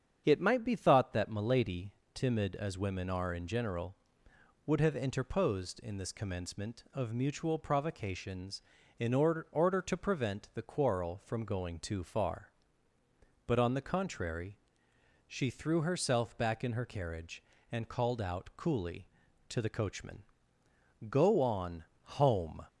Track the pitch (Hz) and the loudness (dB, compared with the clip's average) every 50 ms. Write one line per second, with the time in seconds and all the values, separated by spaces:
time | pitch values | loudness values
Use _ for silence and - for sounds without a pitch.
0 | _ _ _ _ _ 156 147 - 165 196 247 254 226 247 233 - - 175 143 131 | _ _ _ _ _ 4 4 6 4 2 2 2 2 -2 -2 2 6 8 8 8
1 | 120 - - 113 101 - 110 104 104 117 127 131 113 110 90 87 92 101 _ _ | 6 4 0 0 0 0 -2 -2 2 4 4 4 4 2 -2 -6 -8 -10 _ _
2 | _ _ _ - - 127 120 107 101 95 - - 104 101 92 92 101 98 95 92 | _ _ _ -2 0 0 2 2 0 0 -2 -4 -6 -6 -2 -2 -2 -2 -2 -2
3 | 92 92 92 90 90 90 87 85 87 85 113 120 120 107 90 85 87 90 - _ | -2 -2 -2 -2 -2 -2 -4 -4 -4 -4 -4 -2 -2 -2 -2 -4 -4 -6 -10 _
4 | _ _ _ _ _ - _ _ - _ _ _ _ - 156 147 156 160 147 127 | _ _ _ _ _ -20 _ _ -20 _ _ _ _ 0 2 4 4 2 2 0
5 | 135 131 - 131 127 _ - 196 190 139 101 92 90 - - - - 113 104 98 | -4 -2 -2 -2 -4 _ 0 2 2 2 2 0 -4 -8 -12 -12 -10 -8 -6 -6
6 | 92 - - - 110 98 90 90 90 - - - 101 110 120 - - _ - 143 | -6 -8 -6 -6 -6 -4 -4 -6 -6 -8 -8 -8 -8 -8 -8 -12 -20 _ -6 -6
7 | 127 110 110 120 131 143 143 - - 160 160 156 - - 147 143 143 160 - - | -4 -4 -2 -2 -2 -2 -2 -2 -2 -2 -2 -2 0 0 0 0 0 -2 -6 -4
8 | - 98 92 - - 98 95 92 92 95 - - _ _ _ - - _ _ _ | -6 -6 -6 -6 -8 -8 -8 -8 -8 -10 -12 -14 _ _ _ -20 -20 _ _ _
9 | 120 117 123 135 151 165 165 160 156 _ - 147 165 185 190 185 175 - 190 180 | 0 2 4 6 6 4 4 0 -6 _ 2 2 4 4 4 0 0 -2 -4 -2
10 | - 202 196 151 120 104 98 107 - - _ 113 - - - - 143 123 98 92 | 0 -2 0 0 0 -2 -2 -4 -8 -10 _ -10 -10 -6 0 2 2 4 2 2
11 | 90 85 87 95 - - 123 113 113 101 104 95 90 87 85 82 - - 107 95 | -2 -4 -6 -8 -8 -6 -6 -6 -2 -2 -2 -2 -2 -4 -6 -8 -6 -4 -4 -4
12 | 87 - - 110 98 85 - - - - _ _ _ _ _ _ _ _ _ _ | -4 -2 0 0 0 0 -2 -6 -12 -20 _ _ _ _ _ _ _ _ _ _
13 | _ _ _ _ - _ _ _ _ - 120 117 120 120 127 139 - - - 185 | _ _ _ _ -20 _ _ _ _ 2 4 4 4 4 2 -2 -2 -2 -2 -2
14 | 196 - - - 95 82 80 85 87 98 101 _ _ _ _ _ _ _ _ _ | -2 -4 -6 -6 -4 -4 -4 -6 -6 -8 -12 _ _ _ _ _ _ _ _ _
15 | _ _ _ _ _ _ - - 143 123 - - - 151 165 170 147 175 185 - | _ _ _ _ _ _ -4 -2 -2 -2 -2 -4 -2 0 0 2 2 0 -2 -2
16 | - - 127 117 117 - - - 123 113 113 - - 123 113 120 123 - - 107 | 0 2 2 2 2 -2 -4 -2 0 0 0 -2 -2 -4 -2 -4 -4 -6 -6 -6
17 | 87 82 82 80 82 - - - _ _ _ _ _ _ - 113 113 _ - - | -6 -4 -6 -8 -10 -12 -16 -18 _ _ _ _ _ _ -6 -6 -6 _ -2 0
18 | 120 120 123 113 101 87 87 90 - - _ - - 170 151 113 87 85 87 95 | 0 0 0 -2 -2 -2 -4 -4 -6 -10 _ -4 -2 0 0 0 -2 -4 -6 -8
19 | 92 _ _ _ _ _ _ _ _ _ - 123 110 110 - - 110 90 - - | -14 _ _ _ _ _ _ _ _ _ -4 -2 -2 -2 -2 -2 -2 -2 -4 -8
20 | - - - - - _ _ _ _ _ _ _ _ _ _ _ _ _ _ _ | -12 -12 -14 -14 -18 _ _ _ _ _ _ _ _ _ _ _ _ _ _ _
21 | 117 107 101 135 156 202 226 175 131 120 107 95 90 87 85 80 - _ _ _ | -12 0 2 4 6 6 6 4 4 4 2 0 -2 -4 -6 -10 -14 _ _ _
22 | _ - - - 143 139 113 95 82 78 80 82 - - _ _ | _ -12 2 4 6 6 6 4 0 -4 -8 -12 -16 -16 _ _